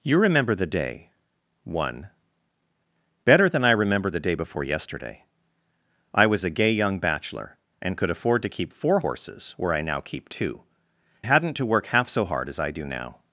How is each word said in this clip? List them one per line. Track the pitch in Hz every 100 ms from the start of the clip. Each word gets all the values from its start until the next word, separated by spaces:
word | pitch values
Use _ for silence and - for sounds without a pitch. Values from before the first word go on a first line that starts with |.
You | 135 160
remember | 214 156 117
the | 98
day | 90 92 65 58 - _ _ _ _ _
one'' | - 82 71 60 90 _ _ _ _ _ _ _ _ _ _ _
Better | - 165 190
than | 156
I | 123
remember | 110 104 101 95
the | 82
day | 90
before | 80 82 -
yesterday. | 69 78 - 65 62 52 _ _ _ _ _ _ _ _ _
I | 101
was | 107 104
a | 90
gay | 80 110
young | 107 101 95
bachelor, | 85 76 - 52 53 _ _ _
and | 92
could | 90 87
afford | 85 117 120
to | 110
keep | - 85
four | _ 147 190
horses | 78 60 - - - -
where | 90
I | 78
now | 78 71
keep | - 69 _
two, | - 90 53 _ _ _ _ _ _ 113
hadn't | 147 165 143
to | 120
work | 110 -
half | 123 127
so | 120
hard | 92 69 65
as | 69
I | 76
do | 76 71
now. | 64 62 - _